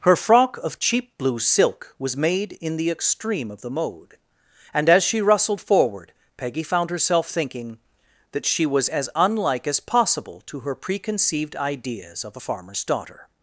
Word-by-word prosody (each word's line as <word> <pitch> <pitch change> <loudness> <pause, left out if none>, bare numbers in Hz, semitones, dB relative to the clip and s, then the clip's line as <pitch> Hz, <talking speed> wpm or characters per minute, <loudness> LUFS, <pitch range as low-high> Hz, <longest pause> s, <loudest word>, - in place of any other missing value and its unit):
Her 180 0 +7
frock 240 +6 +5
of - - -7
cheap 245 +1 0
blue 130 -3 -1
silk 115 - +2
was 135 0 -4
made 180 +7 0
in 160 -1 -6
the 165 +1 -1
extreme 170 - -1
of 105 0 -15
the 120 - -8
mode, 160 +6 -6 0.6
and 150 +2 +1
as 180 +3 +8
she 225 - +2
rustled 210 0 +3
forward, 100 - +1 0.2
Peggy 130 +5 -5
found 175 +2 -1
herself 175 -1 +2
thinking 120 -8 -5 0.5
that - - -5
she 165 - +2
was 140 -3 +2
as 140 - -2
unlike 180 - +1
as 145 -1 +1
possible 240 -4 0
to 140 - -10
her 140 0 -5
preconceived 190 - -2
ideas 135 -5 -6
of - - -14
a - - -12
farmer's 95 0 -6
daughter. - - -5
160 Hz, 170 wpm, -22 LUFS, 130-195 Hz, 0.6 s, as